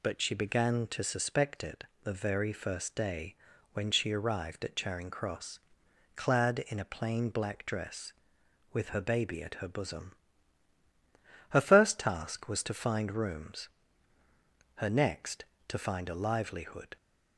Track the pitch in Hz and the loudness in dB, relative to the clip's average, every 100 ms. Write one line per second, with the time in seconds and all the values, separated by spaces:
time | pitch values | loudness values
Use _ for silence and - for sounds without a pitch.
0 | 113 - - 104 104 120 120 120 113 - | -2 -2 -2 -2 0 2 4 2 -2 -4
1 | - - - - 143 - 78 - - _ | -4 -4 0 2 2 -2 -10 -10 -18 _
2 | - 95 107 98 107 104 104 90 - - | -8 -2 0 0 0 -2 -4 -4 -4 -4
3 | 104 85 87 - - - _ - 104 - | -4 -4 -8 -14 -20 -20 _ -6 0 0
4 | 110 104 113 104 82 - - - 101 90 | 0 0 0 0 -4 -6 -6 -4 -4 -4
5 | 90 - 98 82 - - _ - _ _ | -6 -6 -6 -6 -10 -16 _ -20 _ _
6 | _ - - 123 120 123 - 104 95 - | _ -4 2 4 4 2 -4 -6 -6 -4
7 | 113 113 120 113 104 101 - 98 82 - | -2 0 0 0 -2 -4 -6 -6 -6 -10
8 | - - _ _ _ _ _ 120 - 104 | -14 -18 _ _ _ _ _ -4 0 -2
9 | 95 120 110 82 82 - 92 101 95 80 | 2 2 0 -4 -8 -8 -6 -6 -6 -8
10 | 92 - _ _ _ _ _ _ _ _ | -10 -18 _ _ _ _ _ _ _ _
11 | _ _ - - - 143 - 196 214 - | _ _ -20 -20 4 4 10 10 10 4
12 | - 85 80 - - 104 - 110 123 110 | 0 0 -4 -10 -4 -4 -2 -2 0 2
13 | 104 107 107 78 76 - - _ _ _ | 0 0 -2 -2 -10 -12 -14 _ _ _
14 | _ _ _ _ _ _ _ - 104 117 | _ _ _ _ _ _ _ -4 0 2
15 | 131 76 - - - _ - 104 - 92 | 2 0 -10 -12 -14 _ -8 -6 -4 -4
16 | 90 85 104 113 104 90 82 87 - - | -4 -4 0 0 -2 -8 -10 -14 -16 -20
17 | _ _ _ | _ _ _